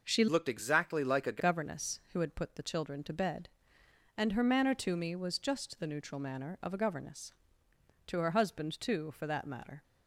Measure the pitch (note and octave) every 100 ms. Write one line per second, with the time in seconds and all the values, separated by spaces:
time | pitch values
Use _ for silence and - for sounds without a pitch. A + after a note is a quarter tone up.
0 | - - A3 D#3+ D3 G#2+ A#2+ D#3 F3 D#3
1 | C3 C3+ C3 G#2+ F3+ E3+ D3+ - - -
2 | _ F#3 D#3 - E3 - - E3+ D3+ C#3+
3 | D3 D#3+ F#3 D3+ F3 _ _ _ _ _
4 | _ - A3 G3+ A#3+ C4 C4+ B3+ - F3
5 | E3+ F3 F3+ F3 - C#4 - - D#3+ D3
6 | - C#3 C#3 C3 C#3 F#3 F3 F#3+ A3 D#3
7 | C#3+ D3+ - _ _ _ _ _ _ _
8 | - F3+ E3 G3 G#3 - D#3 - - F#3
9 | D#3 - D3+ D3 - B2 - C#3+ _ _